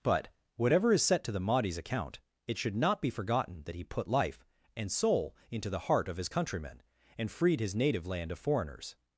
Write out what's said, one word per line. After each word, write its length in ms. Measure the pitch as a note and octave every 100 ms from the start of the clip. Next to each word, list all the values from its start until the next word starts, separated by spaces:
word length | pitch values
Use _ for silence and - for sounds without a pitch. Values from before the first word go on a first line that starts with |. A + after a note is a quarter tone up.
But, 260 | B2+ F2 - _ _
whatever 360 | - A#2+ E3 A#3
is 120 | G3+
set 200 | - F#3
to 60 | -
the 80 | G2
Mahdi's 380 | F#2+ B2+ G#2 E2+
account, 420 | - B2+ C#2+ - _ _ -
it 100 | A2+
should 180 | A#2
not 260 | G2+ E3 G3+
be 80 | C3
forgotten 540 | A2 G2 A#2+ - F2
that 120 | D2+
he 80 | E2+
put 240 | F2+ - -
life 380 | B2+ F2 - _ _ _
and 160 | - G2+
soul 440 | - A3+ D#3+ C#2+ - -
into 180 | A#2 G2+
the 100 | F2+
heart 280 | - C#3 F2
of 100 | F2
his 120 | F2+
countrymen, 560 | F3 E3+ F2+ C#2+ B1+ _ _ _ -
and 140 | A2
freed 280 | - F3 D3
his 160 | G#2+
native 320 | G#2 C#3 G#2 F2
land 240 | F2+ E2
of 80 | F2
foreigners. 560 | - C#3 D#2 C2+ - - _